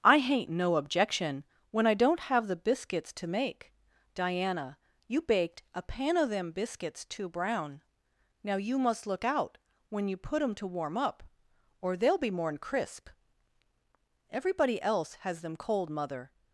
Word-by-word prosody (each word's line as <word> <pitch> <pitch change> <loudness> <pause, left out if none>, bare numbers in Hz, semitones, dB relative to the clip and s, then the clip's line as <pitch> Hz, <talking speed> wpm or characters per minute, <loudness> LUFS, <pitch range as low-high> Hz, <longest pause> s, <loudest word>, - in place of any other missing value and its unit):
"I 295 - +12
hain't 265 - +2
no 170 0 +2
objection 150 -2 +2 0.3
when 225 +1 +3
I 220 - +8
don't 275 - +5
have 240 -5 +3
the 185 - 0
biscuits 185 - -1
to 175 - -8
make. 265 - -3 0.4
Diana, 180 -6 -1 0.3
you 285 +8 +1
baked 180 - +2
a 180 - -5
pan 285 - -1
o' 320 -3 +5
them 190 - -3
biscuits 190 -5 -5
too 195 -3 -7
brown. 175 -5 -3 0.6
Now 200 -2 -1
you 235 +8 0
must 230 -3 +2
look 195 +2 -3
out, 275 +4 +1 0.3
when 205 -2 -2
you 190 - -1
put 300 +11 -2
'em 240 -7 +1
to 200 -1 -6
warm 170 -5 -4
up, - - -1 0.6
or 185 0 -1
they'll 325 - +5
be 250 - -1
more'n 160 -4 -2
crisp." 275 - -4 1.2
"Everybody 305 - +1
else 205 -7 0
has 175 -3 -5
them 160 -1 -7
cold, 195 -7 -1
mother." 140 -4 -6
195 Hz, 165 wpm, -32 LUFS, 170-240 Hz, 1.2 s, I